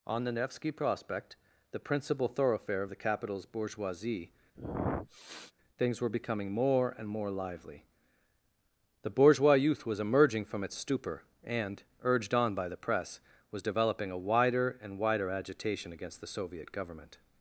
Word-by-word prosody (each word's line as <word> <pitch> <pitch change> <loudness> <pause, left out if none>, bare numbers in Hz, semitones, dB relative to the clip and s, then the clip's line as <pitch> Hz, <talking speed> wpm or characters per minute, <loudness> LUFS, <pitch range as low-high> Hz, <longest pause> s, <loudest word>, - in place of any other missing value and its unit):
On 115 +2 -1
the 125 - -1
Nevsky 130 +6 -3
Prospect, - - -3 0.4
the - - -6
principal 145 -2 -1
thoroughfare 120 -7 +1
of 100 0 -5
the 100 - -10
capital's 100 -3 -3
bourgeoisie, 105 -3 -5 1.5
things 120 -2 +1
were 120 - +1
becoming 105 -3 -3
more 125 +3 +3
and 110 - -8
more 105 -1 -4
lively. 95 -3 -8 1.2
The - - -4
bourgeois 145 +4 +9
youth 140 -1 +4
was 105 -2 -2
emerging 110 -1 +5
from 105 -1 -5
its - - -8
stupor - - -3 0.2
and, 110 -4 -3 0.2
urged 125 -3 +2
on 120 -4 +3
by 95 -2 -2
the 90 - -8
press, - - -2 0.3
was - - -7
developing 110 -3 +1
a 90 - -5
wider 125 +6 +3
and 100 -2 -10
wider 110 -3 +2
agitation 95 -1 -4
against 80 - -11
the - - -12
Soviet - - -8
government. 85 -6 -9
110 Hz, 150 wpm, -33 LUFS, 100-125 Hz, 1.5 s, bourgeois